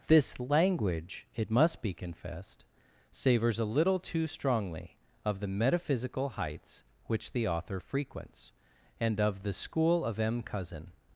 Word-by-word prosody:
This 155 -5 +6
language, 125 - +1
it 110 -2 -2
must 150 +9 +5
be 105 -5 -2
confessed, 85 +1 -9 0.5
savors 120 -3 +3
a 115 - +2
little 160 - +3
too 165 -2 -1
strongly 110 - -2 0.3
of 105 -2 -1
the 100 - -3
metaphysical 130 - +1
heights 75 - -6 0.2
which 110 -1 -2
the 120 -3 0
author 85 +3 -2
frequents, 140 +8 -6 0.5
and 110 -2 +1
of 100 -2 +1
the 100 -1 -1
school 165 - +2
of 110 -2 -3
M. 110 +2 +1
Cousin. 90 -6 -6
115 Hz, 140 wpm, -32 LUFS, 95-140 Hz, 0.5 s, This